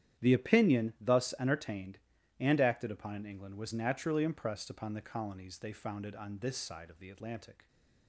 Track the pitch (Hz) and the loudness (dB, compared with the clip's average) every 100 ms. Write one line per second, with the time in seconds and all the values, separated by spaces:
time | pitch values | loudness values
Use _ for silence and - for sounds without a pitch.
0 | _ _ 120 127 - 226 208 123 113 - | _ _ 4 4 6 6 8 6 2 -2
1 | 107 127 - - 127 147 - 101 95 95 | 4 4 4 -2 0 0 -2 -8 -10 -14
2 | _ _ _ _ 131 147 127 117 110 101 | _ _ _ _ 2 6 4 2 -6 -6
3 | 104 104 104 101 98 98 110 113 117 139 | -8 -8 -8 -10 -10 -10 -6 -2 -2 -2
4 | 165 156 156 160 113 104 - - 107 107 | -2 0 0 -2 -6 -6 -10 -8 -8 -8
5 | - 117 107 95 92 - 110 101 113 104 | -8 -6 -6 -8 -12 -10 -12 -8 -8 -8
6 | 104 104 101 101 123 131 - 82 85 85 | -10 -10 -10 -6 -6 -6 -10 -12 -14 -16
7 | 95 101 110 117 - - _ _ _ _ | -18 -14 -10 -10 -12 -20 _ _ _ _